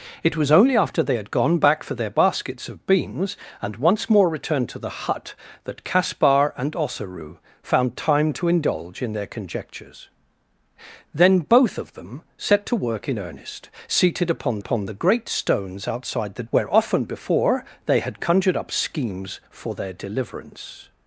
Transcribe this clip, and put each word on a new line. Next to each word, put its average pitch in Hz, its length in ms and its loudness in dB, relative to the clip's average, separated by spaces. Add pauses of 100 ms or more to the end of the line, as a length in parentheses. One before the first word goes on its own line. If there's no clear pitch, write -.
(240)
It 160 140 0
was 147 140 2
only 240 260 6
after 160 260 0
they 131 120 0
had 107 160 -6
gone 143 280 2
back 151 240 2
for 135 120 -6
their 110 140 -2
baskets - 600 -2
of 101 180 -16
beans, 151 500 0 (240)
and 107 160 -6
once 156 320 2
more 202 200 6
returned 147 400 -2
to - 100 -10
the - 280 -8
hut, - 280 -4 (300)
that - 180 -8
Caspar 143 760 2
and 139 180 -4
Ossaroo 92 640 -6 (260)
found 127 340 0
time 151 360 2
to - 140 -2
indulge 113 540 0
in 113 120 -4
their 104 140 -4
conjectures. - 840 -10 (1040)
Then 185 260 6
both 226 380 4
of - 160 -10
them 101 300 -14 (140)
set 208 300 2
to - 80 0
work 117 320 -4
in 120 120 -2
earnest - 500 -12 (180)
seated 170 440 0
upon 117 280 -2
upon 104 300 -2
the 101 100 -6
great 196 340 0
stones 98 580 -2
outside 113 480 -4
the 110 160 -8
where 113 240 2
often 170 300 2
before 170 640 0 (200)
they 131 140 2
had - 220 -6
conjured 180 340 2
up 104 160 -6
schemes 98 800 -6
for - 260 -8
their 98 180 -6
deliverance. - 960 -8 (180)